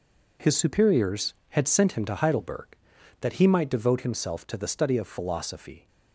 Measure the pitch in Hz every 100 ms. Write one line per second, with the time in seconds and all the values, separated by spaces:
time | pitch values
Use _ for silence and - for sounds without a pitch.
0 | _ _ _ _ 156 - 151 - 214 151
1 | 98 104 - - _ - 131 - 196 -
2 | 104 98 156 131 82 65 - - _ _
3 | - _ 123 - 190 180 143 123 117 127
4 | 123 113 95 82 - 101 87 - 143 123
5 | 98 - 90 82 - - - 76 _ _
6 | _